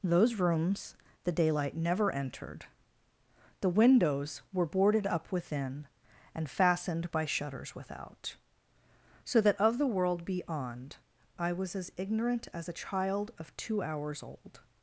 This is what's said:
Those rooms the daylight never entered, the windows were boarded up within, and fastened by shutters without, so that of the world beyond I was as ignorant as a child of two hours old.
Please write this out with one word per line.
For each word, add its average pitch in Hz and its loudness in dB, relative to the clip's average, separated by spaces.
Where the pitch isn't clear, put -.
Those 190 4
rooms 175 0
the 180 0
daylight 151 0
never 180 0
entered, - -8
the 190 2
windows 175 4
were 180 2
boarded 196 2
up - -2
within, 143 -4
and 160 -4
fastened 175 0
by 160 0
shutters 139 -6
without, - -12
so 233 4
that 196 4
of 226 4
the 285 2
world 180 0
beyond 139 -6
I 175 -2
was 185 -4
as 185 -6
ignorant 220 -2
as 170 -6
a 165 -6
child 196 -2
of - -12
two 214 -2
hours 151 -6
old. - -16